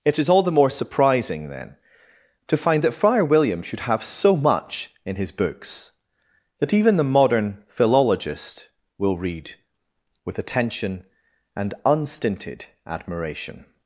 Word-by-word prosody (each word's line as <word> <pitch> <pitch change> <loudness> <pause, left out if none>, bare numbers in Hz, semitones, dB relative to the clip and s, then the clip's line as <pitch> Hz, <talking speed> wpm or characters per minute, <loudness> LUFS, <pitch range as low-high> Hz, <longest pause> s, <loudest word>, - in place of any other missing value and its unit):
It 150 0 +3
is 155 0 +2
all 190 +2 +6
the 180 - -1
more 145 -4 +5
surprising 130 - +1
then, 65 -2 -13 0.7
to 155 - +1
find 155 +1 +1
that 165 - +2
Friar 210 0 +3
William 150 - +2
should - - -8
have 110 -1 -1
so 195 - +4
much 150 -2 -1
in 95 - -6
his 95 -2 -5
books - - -3 0.7
that - - -1
even 210 -1 +4
the 155 - +3
modern 120 -7 +2
philologist 130 +2 0 0.3
will 95 -2 -1
read 85 -3 -8 0.7
with - - -9
attention 100 -6 -2 0.5
and 100 -1 -5
unstinted 145 -9 -1 0.2
admiration. 85 -3 -8
130 Hz, 135 wpm, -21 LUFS, 100-155 Hz, 0.7 s, all